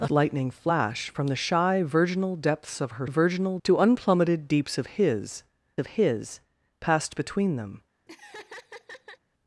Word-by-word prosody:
A - - -1
lightning 145 -3 +1
flash 130 -6 -1
from 145 -2 -4
the 135 -2 -2
shy 185 +2 +2
virginal 180 +4 +1
depths 150 -1 -3
of 125 -2 -6
her 130 - -5
virginal 180 +6 +1
to 185 0 +4
unplummeted 175 -6 +3
deeps 145 -2 0
of 135 - -6
his 110 - -1 0.4
of - - -5
his - - 0 0.4
passed 160 -2 0
between 185 +2 -2
them. 105 -4 -10
160 Hz, 135 wpm, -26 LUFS, 140-180 Hz, 0.4 s, to